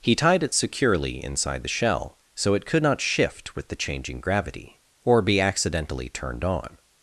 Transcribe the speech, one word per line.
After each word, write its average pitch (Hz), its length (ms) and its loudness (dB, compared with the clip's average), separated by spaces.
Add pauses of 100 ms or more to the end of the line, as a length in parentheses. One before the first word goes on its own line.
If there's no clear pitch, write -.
He 117 140 4
tied 170 260 4
it 151 140 -4
securely 71 680 0
inside 67 420 -4
the - 60 -6
shell - 500 0 (160)
so - 180 0
it 101 140 0
could 160 180 0
not 143 180 2
shift - 560 -2
with - 120 -10
the - 80 -6
changing 67 440 -6
gravity, - 600 -4 (240)
or 120 180 6
be 98 180 4
accidentally 78 720 -2
turned 62 340 -6
on. 90 340 -4 (240)